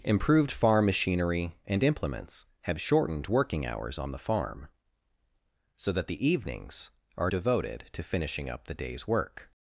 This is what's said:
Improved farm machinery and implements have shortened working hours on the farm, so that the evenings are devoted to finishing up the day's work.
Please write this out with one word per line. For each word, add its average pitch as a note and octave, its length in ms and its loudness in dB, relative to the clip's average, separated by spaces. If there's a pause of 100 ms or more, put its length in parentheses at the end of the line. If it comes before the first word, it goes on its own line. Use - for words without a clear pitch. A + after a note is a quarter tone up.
Improved C#3+ 460 4
farm A2 380 6
machinery F2 680 2 (120)
and G2 160 0
implements D2+ 640 -2 (160)
have E2 200 -4
shortened - 460 2
working F#2+ 400 0
hours A#1 320 -4
on C#2 140 -4
the C2+ 140 -10
farm, C#2 440 -4 (1040)
so - 160 -2
that F2 160 -2
the F#2 180 -2
evenings D2 640 -2 (280)
are F2+ 120 2
devoted F#2 640 0
to - 100 -8
finishing D2+ 460 -4
up B1 200 -10
the D2 60 -6
day's B1+ 320 -6
work. - 480 -2 (140)